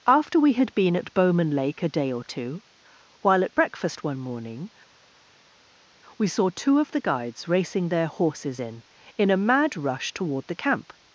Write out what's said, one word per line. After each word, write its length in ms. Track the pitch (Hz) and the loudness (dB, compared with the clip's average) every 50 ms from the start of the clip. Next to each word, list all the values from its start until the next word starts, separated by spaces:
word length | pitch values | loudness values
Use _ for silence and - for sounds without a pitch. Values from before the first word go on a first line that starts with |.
| _ | _
After 320 | - 254 302 302 - - 330 | 6 4 4 4 2 2 4
we 140 | 285 294 233 | 4 4 4
had 200 | 240 262 - _ | 4 0 2 _
been 220 | 220 190 180 170 | 2 2 4 2
at 180 | 185 - - _ | 0 -2 -2 _
Bowman 380 | 185 185 180 175 170 170 156 | 2 4 4 4 2 2 2
Lake 320 | 147 143 135 139 156 - 180 | 0 0 0 -2 -2 -2 -4
a 60 | 160 | -2
day 220 | - 160 143 135 | -2 -2 -2 -2
or 120 | 123 120 - | -4 -6 -8
two, 400 | - - - 120 123 131 202 _ _ _ _ _ - _ _ _ _ _ _ | -10 -10 -8 -8 -8 -8 -12 _ _ _ _ _ -20 _ _ _ _ _ _
while 220 | - 202 190 185 185 | 2 2 4 4 2
at 100 | - _ | 0 _
breakfast 500 | - 320 - - - - 165 - - - | 0 0 0 -2 -4 -4 -4 -4 -4 -6
one 140 | 156 139 | -6 -6
morning, 540 | 131 127 127 120 117 113 113 113 123 170 220 _ _ - _ _ _ _ _ _ _ _ _ _ _ _ _ _ _ _ _ _ _ _ _ _ _ - - - | -6 -6 -8 -8 -8 -8 -10 -10 -10 -12 -12 _ _ -20 _ _ _ _ _ _ _ _ _ _ _ _ _ _ _ _ _ _ _ _ _ _ _ -20 -20 -4
we 100 | - 220 | -2 -2
saw 220 | 180 - - 190 185 | 0 2 2 0 0
two 320 | - - - 277 277 285 | 0 -2 0 2 4 4
of 120 | 302 - | 2 0
the 80 | - 294 | -4 -4
guides 460 | - 190 143 123 120 120 117 - - | -2 -2 -2 -2 -4 -6 -10 -10 -4
racing 440 | 170 175 185 180 - - 196 180 165 | 0 0 0 0 0 -2 -2 -2 0
their 160 | 175 165 165 | 0 0 0
horses 560 | 151 - - 185 160 151 - - 147 127 127 | -2 0 0 0 0 0 -2 -8 -8 -8 -6
in 240 | 123 113 113 117 - _ _ - - - _ | -8 -10 -10 -14 -20 _ _ -20 -20 -14 _
in 140 | - 208 190 | 0 2 2
a 60 | 196 | 2
mad 380 | 190 202 226 254 277 302 311 - | 2 2 2 2 2 2 0 -2
rush 380 | 175 143 139 127 131 - - - | -4 -4 -4 -4 -4 -8 -10 -6
toward 320 | - 190 160 139 135 - | -6 -4 -4 -4 -6 -6
the 80 | - 170 | -8 -12
camp. 360 | - - 277 262 107 - - - _ _ _ | -4 -2 -2 -2 -2 -6 -16 -20 _ _ _